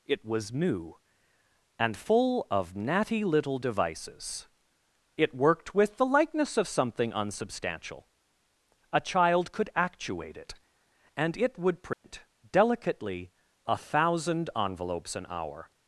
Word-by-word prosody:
It - - -2
was 110 -1 -3
new, 125 - -2 0.8
and 115 -2 +1
full 240 - +3
of 95 -2 -1
natty 200 - 0
little 150 -7 +1
devices. 110 -11 -4 0.7
It 155 -4 +2
worked 165 +7 +3
with 210 +1 +4
the 255 - +4
likeness 295 0 +3
of 215 -5 +3
something 120 -5 0
unsubstantial. 105 -2 -6 0.9
A - - +5
child 175 -1 +4
could 215 -1 -2
actuate 175 +2 -2
it, - - -14 0.6
and 160 +3 0
it 245 -2 0
would 180 -1 0
print - - -10 0.3
delicately 170 - +2 0.4
a - - +2
thousand 165 +1 +1
envelopes 90 -3 -3
an - - -8
hour. - - -8
165 Hz, 120 wpm, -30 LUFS, -, 0.9 s, A